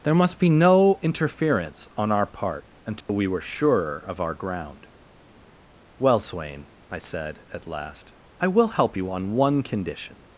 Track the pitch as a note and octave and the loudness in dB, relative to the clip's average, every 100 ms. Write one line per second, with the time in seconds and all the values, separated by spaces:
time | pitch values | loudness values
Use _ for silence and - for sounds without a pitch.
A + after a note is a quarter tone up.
0 | D3+ E3 F3+ - F3 D#3 F3 F#3 G3 F#3+ | 2 4 2 2 4 6 6 6 6 2
1 | D#3+ D#3+ D3+ - D#3+ A2 D#2+ - - - | -2 -2 -4 0 0 0 -2 -12 -12 -4
2 | G#2+ G#2 G2+ - G2 D2 - - - G#2+ | 0 0 0 -4 -6 -6 -12 -16 -12 -10
3 | - G2+ F#2+ F2+ - - D3 A2+ D#2+ D2 | -4 -2 0 -2 -6 -2 2 2 0 -6
4 | E2+ E2+ E2 D2+ F#2+ F2+ D2+ D2 - - | -10 -6 -6 -4 -6 -6 -10 -16 -20 -20
5 | - - - - - - - - - - | -20 -20 -20 -20 -20 -20 -20 -20 -20 0
6 | C3 A2+ - F2 D2+ C#2+ C#2+ - - F2+ | 2 2 0 -8 -10 -12 -18 -20 -12 -12
7 | - E2+ D#2 D2+ - E2+ E2 D#2 D2 D2+ | -8 -8 -8 -12 -14 -14 -10 -10 -10 -14
8 | - - - - F#3 F#3+ A3+ - B2 G2 | -20 -20 -20 -4 0 2 2 2 0 0
9 | F#2 F#2 F#2+ A2+ C#3 C#3+ - G#2+ E2+ D2+ | -4 -4 -2 2 2 2 -2 -4 -4 -8
10 | - - - | -14 -20 -20